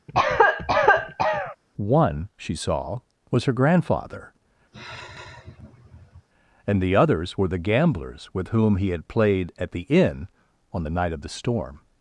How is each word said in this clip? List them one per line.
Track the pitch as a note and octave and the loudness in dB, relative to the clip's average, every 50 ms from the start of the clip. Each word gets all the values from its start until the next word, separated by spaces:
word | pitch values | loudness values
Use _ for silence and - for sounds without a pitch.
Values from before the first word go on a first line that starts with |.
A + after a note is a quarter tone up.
| _ - - - - D5 B4+ A4 A4 F#4+ - - - - - D5+ C#5 - F4 - - - - - - - - - - - - _ _ _ _ | _ -2 0 0 0 0 2 4 2 2 2 -2 -4 -2 0 2 4 4 4 2 0 -8 -6 -2 -2 -2 0 -2 -6 -8 -12 _ _ _ _
One, | - G#2 G2+ B2+ D#3+ D#3 G2+ D2+ D2 F2+ - _ _ | -8 0 2 4 4 4 2 0 -4 -8 -10 _ _
she | - - F2 | -8 -8 -6
saw, | D#2 - - E2 C#2 C2+ D2+ G2 B2 _ _ _ _ _ _ | -6 -2 -4 -2 -4 -4 -8 -10 -12 _ _ _ _ _ _
was | - B2 - | -2 0 0
her | C#3 | 0
grandfather, | A#2+ A#2+ C3 D3+ F3+ F3 - - F#2+ C#2 - - - - - - _ _ _ _ _ _ _ _ _ - - - - - - - - - - - - - - - - - - - - - - - - - - _ _ - _ _ _ _ _ _ _ _ _ | 2 2 4 4 4 4 2 2 -2 -2 -2 -10 -14 -16 -16 -20 _ _ _ _ _ _ _ _ _ -20 -18 -16 -16 -16 -16 -16 -18 -18 -18 -18 -20 -20 -20 -20 -20 -20 -20 -20 -20 -20 -20 -20 -20 -20 -20 _ _ -20 _ _ _ _ _ _ _ _ _
and | - G2+ F#2+ F#2 | 0 2 2 2
the | F#2 F#2+ | 4 6
others | G#2+ D#3 D#3 A#2 D#2 E2+ - - | 6 6 4 4 0 -2 -6 -2
were | - G2 | -2 -2
the | F2 F#2 | 0 0
gamblers | F2+ D#2+ G#2 F#2+ B2+ E3 F3 A#2+ E2 C2 B1+ - - - - _ | -2 0 2 2 4 4 2 2 0 -6 -10 -14 -16 -20 -8 _
with | F#2+ F2 - | -6 -6 0
whom | - A2+ A2 G#2+ G#2 | 0 2 4 4 2
he | F2+ G2 F#2+ | 2 0 -2
had | F2 E2 - | -2 -4 -8
played | - - A#2 A2 G#2 G2 F#2 F2+ E2+ _ | -4 0 2 4 4 4 2 0 -4 _
at | - F#2 - | -8 -8 -6
the | - F2 F2 | -6 -10 -2
inn | - C#3+ F#3 E3+ F#2+ C#2 C2 - - _ _ _ _ _ _ _ _ - | 2 4 4 4 2 0 -6 -12 -14 _ _ _ _ _ _ _ _ -6
on | F2+ | -4
the | D#2+ D2+ | -4 -2
night | E2 F2 F2 F2 | -2 0 0 -2
of | D#2+ D2 | -2 -6
the | D2 - | -8 -12
storm. | - - - B2+ A#2+ G#2+ C#2 B1+ D2 - _ _ _ _ | -12 -6 -4 -2 -2 -2 -4 -6 -12 -18 _ _ _ _